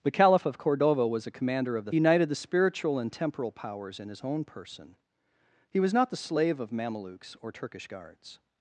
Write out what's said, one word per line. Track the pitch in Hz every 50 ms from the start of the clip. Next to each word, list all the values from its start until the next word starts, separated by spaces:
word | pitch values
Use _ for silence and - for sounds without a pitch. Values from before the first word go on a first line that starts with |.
| _
The | 143
Caliph | - - 196 190 190 180 -
of | 147 127
Cordova | - - 160 143 135 143 151 147 135 120
was | 113 117 113 107
a | 120
Commander | - - 131 123 131 135 127 127 120
of | 110 104
the | 104 160
United | 160 160 160 165 175 170 147
the | 147
spiritual | - - - - 180 190 190 - - - 160 143 131
and | 117 113
temporal | - - 165 151 - - 127 110
powers | - - - 110 104 101 101 95 95 -
in | 104 104
his | 104 -
own | - 131 147 156 151
person: | - - 107 87 - - - 78 80 90 _ _ _ _ _ _ _ _ _ _ _ _ _ _ _
he | - 196
was | 185 190
not | 202 240 254 254
the | -
slave | - - - 165 151 160 170 160 135
of | 120 101
Mamelukes | 117 113 117 117 110 107 98 92 92 95 - - - -
or | - 113
Turkish | - - - 113 - 92 -
guards. | - 104 95 87 78 90 _ _ - - _ _ _ _ _